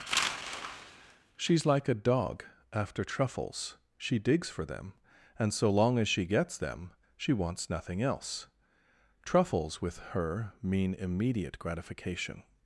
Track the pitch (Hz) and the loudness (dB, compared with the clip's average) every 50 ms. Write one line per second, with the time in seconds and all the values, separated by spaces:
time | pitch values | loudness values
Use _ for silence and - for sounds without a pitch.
0 | - - - - - 57 - - - - - - - - - - - - - - | -4 0 0 2 2 0 -2 -6 -10 -10 -10 -10 -10 -12 -12 -14 -18 -20 -20 -20
1 | - - - _ _ _ _ - - - 170 160 - 151 139 139 - - 123 104 | -20 -20 -20 _ _ _ _ -6 4 4 4 6 6 4 4 4 4 2 0 2
2 | - 120 123 131 98 - - - - - - _ _ _ - 107 104 - - - | 4 4 4 4 2 0 -4 -8 -12 -20 -20 _ _ _ -2 -2 -2 -2 -2 -4
3 | 98 - - - 135 127 - - 62 - - - - - - _ _ _ _ _ | -4 -4 0 -2 -2 -2 0 -6 -6 -6 -6 -8 -10 -10 -12 _ _ _ _ _
4 | - - 123 110 104 123 143 170 - - - - 80 69 67 50 - 95 - _ | -2 0 0 2 4 4 4 4 2 -4 -8 -8 -8 -6 -8 -10 -10 -14 -16 _
5 | _ _ - - - _ _ - 117 104 - - 120 107 98 101 107 120 127 120 | _ _ -20 -20 -20 _ _ 0 0 0 2 4 4 6 6 6 6 6 6 4
6 | 107 101 - - 90 85 101 127 175 - - - 78 69 58 60 87 90 - _ | 2 2 0 0 0 2 2 2 2 0 -4 -6 -6 -6 -6 -8 -12 -14 -16 _
7 | _ _ _ - - - 135 101 87 85 87 - - - 87 82 - - 90 95 | _ _ _ -6 0 0 2 2 2 -2 -2 -6 -6 -4 -4 -6 -4 -6 -4 -2
8 | 120 139 101 - - - - - - - _ _ _ _ _ _ _ _ _ _ | -2 -2 -2 -4 -6 -10 -10 -10 -12 -14 _ _ _ _ _ _ _ _ _ _
9 | _ _ _ _ _ - - 180 180 - - 87 78 78 - - - 87 - - | _ _ _ _ _ 4 4 4 4 4 0 -2 0 -2 -6 -4 -4 -6 -6 -6
10 | - - - 98 85 80 82 107 113 98 - - - 92 95 95 95 92 95 - | -14 -4 -2 -2 0 0 -2 -4 -6 -8 -10 -6 -2 0 2 2 2 0 0 -2
11 | 95 90 90 92 110 127 123 107 85 65 - - - 85 85 82 - - 87 - | -4 -2 0 0 0 0 0 0 -4 -4 -8 -6 -6 -6 -4 -6 -8 -10 -14 -8
12 | - 92 90 - - - - - - _ _ _ _ | -6 -6 -4 -4 -6 -8 -10 -14 -16 _ _ _ _